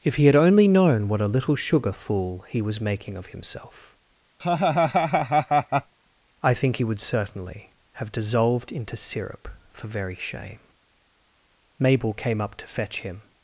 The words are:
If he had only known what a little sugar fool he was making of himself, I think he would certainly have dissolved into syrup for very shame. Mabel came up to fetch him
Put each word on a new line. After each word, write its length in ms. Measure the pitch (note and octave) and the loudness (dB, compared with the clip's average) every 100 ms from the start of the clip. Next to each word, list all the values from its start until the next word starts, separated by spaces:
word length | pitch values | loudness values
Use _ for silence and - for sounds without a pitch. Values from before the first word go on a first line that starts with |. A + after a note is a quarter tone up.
If 120 | - | -2
he 100 | - | 4
had 100 | C#3+ | 6
only 320 | C#3+ E3+ G#3 G3+ | 8 8 6 6
known 400 | F#3+ F3+ A2+ G2+ | 6 6 4 0
what 140 | G#2 | 0
a 60 | G#2 | 2
little 280 | B2 C#3 | 0 0
sugar 360 | C#3+ - D3+ A2 | -2 2 0 0
fool 520 | - - G2+ F#2 F2+ - | -8 -4 -2 -2 -8 -6
he 140 | A#2+ | -4
was 200 | G#2+ G#2+ | -4 -4
making 340 | G#2+ G2+ - | -4 -4 -8
of 120 | F#2+ F2+ | -14 -14
himself, 680 | - - - - - - _ _ _ _ _ F3 E3+ F3+ D#3 D#3+ F3+ D#3+ D#3 C3 D3 - D3 - C#3+ - _ _ _ _ _ | -8 -8 -8 -12 -20 -20 _ _ _ _ _ -4 0 2 2 2 2 2 0 2 0 2 0 2 -2 -4 _ _ _ _ _
I 100 | C3+ | 0
think 260 | B2 C3+ A#2 | 2 0 0
he 80 | |
would 160 | A2+ G#2 | -2 -2
certainly 760 | - A#2 G2 G2 F2+ G#2+ - _ _ | -2 -2 -4 -8 -14 -14 -20 _ _
have 180 | - A2 | -14 -8
dissolved 600 | A2+ G#2+ A#2 A#2 B2 - | -6 -2 2 2 0 -4
into 240 | F3+ G#2+ A#2 | -10 -8 -6
syrup 520 | - A2+ F#2+ - - - _ | -6 -6 -8 -12 -16 -18 _
for 140 | - G#2+ | -14 -8
very 300 | G#2+ F#2+ F#2 | -6 -6 -8
shame. 440 | - A#2 G#2 - _ _ _ _ _ _ _ _ _ _ _ _ | -10 -10 -14 -18 _ _ _ _ _ _ _ _ _ _ _ _
Mabel 360 | C3+ C3+ A2+ | 2 2 0
came 280 | G#2 B2 A2 | -4 -4 -4
up 140 | G#2 - | -4 -8
to 120 | - | -10
fetch 340 | - G#2 - | -8 -6 -8
him 200 | G2 F#2 _ _ | -10 -14 _ _